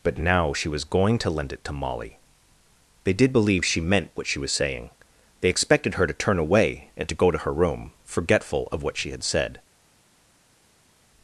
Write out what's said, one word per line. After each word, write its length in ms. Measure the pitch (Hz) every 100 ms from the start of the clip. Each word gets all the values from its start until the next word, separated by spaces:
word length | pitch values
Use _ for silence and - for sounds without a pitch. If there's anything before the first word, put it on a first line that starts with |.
But 140 | 87 76
now 360 | 82 90 80
she 160 | 69 80
was 140 | 73
going 340 | - 92 98 113
to 100 | 92
lend 240 | 78 67
it 100 | -
to 80 | -
Molly. 460 | 71 67 60 57 - _ _ _ _ _ _ _ _
They 100 | -
did 200 | 95 131
believe 320 | 131 104 92 -
she 140 | 90
meant 300 | 82 98 76
what 140 | - 71
she 120 | 76
was 120 | 69
saying. 380 | - 71 62 60 _ - _ _ _
They 60 | 92
expected 460 | - - 147 113
her 120 | - 90
to 80 |
turn 240 | - - 92
away 520 | 78 107 82 62 - -
and 100 | 80
to 80 | 78
go 160 | 92
to 80 | 78
her 140 | 73
room, 380 | 71 87 64 64 _
forgetful 640 | - - 85 107 - 71 62
of 100 | 80
what 160 | 71 -
she 120 | 73
had 140 | 65
said. 360 | - 82 62 62 _ _ _ _ _ _ _ _ _ _ _ _ _ _ _ _